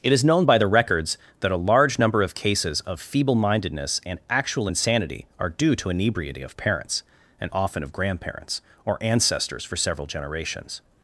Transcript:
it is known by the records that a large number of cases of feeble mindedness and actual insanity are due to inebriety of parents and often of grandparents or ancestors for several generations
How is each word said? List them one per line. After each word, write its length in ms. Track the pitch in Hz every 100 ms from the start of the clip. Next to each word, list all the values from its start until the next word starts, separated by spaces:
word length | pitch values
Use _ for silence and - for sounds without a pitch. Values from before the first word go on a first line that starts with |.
it 80 | 131
is 120 | 131
known 220 | 147 170
by 120 | 147 117
the 80 |
records 520 | 101 110 117 85 78 - - _
that 100 | 95
a 60 | 90
large 420 | 90 120 143 120
number 240 | 113 110
of 100 | 92
cases 480 | - 104 101 85 73
of 180 | - 90
feeble 360 | - 143 135
mindedness 640 | 117 104 107 95 76 71 -
and 160 | 87 90 -
actual 360 | 127 - - 101
insanity 600 | - - 117 80 - - -
are 120 | 90
due 260 | 80 156 131
to 140 | 95
inebriety 520 | 90 110 104 73 65
of 140 | 65 -
parents 480 | 110 85 - - _ _ _ _
and 120 | 90
often 320 | 95 95 -
of 80 | 69
grandparents 720 | - 95 90 - - - - _ _ -
or 120 | 98
ancestors 640 | 110 117 - 76 - 64 -
for 100 | 87
several 320 | 95 80 73
generations 760 | 80 71 78 80 - - - _ _